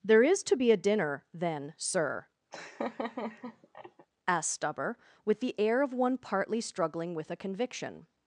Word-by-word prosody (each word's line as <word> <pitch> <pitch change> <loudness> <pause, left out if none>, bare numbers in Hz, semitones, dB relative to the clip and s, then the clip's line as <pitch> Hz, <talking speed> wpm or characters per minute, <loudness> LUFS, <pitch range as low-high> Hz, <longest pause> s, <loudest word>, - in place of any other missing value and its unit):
"There 220 +3 +9
is 380 +9 +5
to 400 - +3
be 240 -3 +6
a 215 - +6
dinner, 195 -7 +1
then, 160 -4 -4
sir?" - - -1 2.0
asked 175 -3 +3
Stubber, 150 +9 -2 0.3
with 215 0 +2
the 255 -6 -3
air 225 +6 +4
of 285 -2 +1
one 255 0 +2
partly 215 -1 -1
struggling 165 -5 -3
with 155 +2 -7
a - - -4
conviction. 195 +7 -6
205 Hz, 145 wpm, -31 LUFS, 170-245 Hz, 2.0 s, There